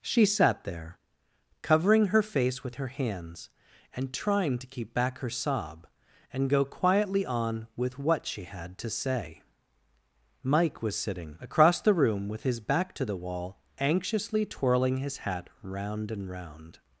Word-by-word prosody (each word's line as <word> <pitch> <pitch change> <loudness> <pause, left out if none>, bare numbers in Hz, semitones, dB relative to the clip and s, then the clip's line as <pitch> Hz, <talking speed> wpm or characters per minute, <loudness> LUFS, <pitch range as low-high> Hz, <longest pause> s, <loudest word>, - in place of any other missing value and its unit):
She 230 -3 +5
sat 205 -1 +4
there 85 -3 -9 0.6
covering 205 +7 +5
her 215 +3 +5
face 130 -11 -1
with 125 -2 -7
her 135 +1 -4
hands, 105 - -6 0.5
and 130 +1 -4
trying 190 -6 +1
to 130 +1 -12
keep 120 -4 -8
back 125 +1 0
her 125 - -4
sob 115 - -3 0.5
and 135 +1 0
go 140 0 +5
quietly 195 +7 +2
on 115 -2 -2
with 125 +2 -3
what 160 +2 +1
she 105 - -5
had 90 0 -11
to 115 - -5
say. 110 - -3 1.0
Mike 155 +4 +2
was 110 -3 -1
sitting 85 -6 -5
across 160 +3 +6
the 210 - +6
room 110 - +2
with 110 +1 -7
his 125 -3 0
back 170 - -1
to 135 - -2
the 105 -4 -3
wall 90 +1 -7 0.2
anxiously 190 +8 +1
twirling 130 -4 +1
his 140 +1 -4
hat 90 -3 -5
round 105 +3 -5
and 100 -4 -6
round. 80 -3 -12
125 Hz, 160 wpm, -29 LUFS, 100-150 Hz, 1.0 s, across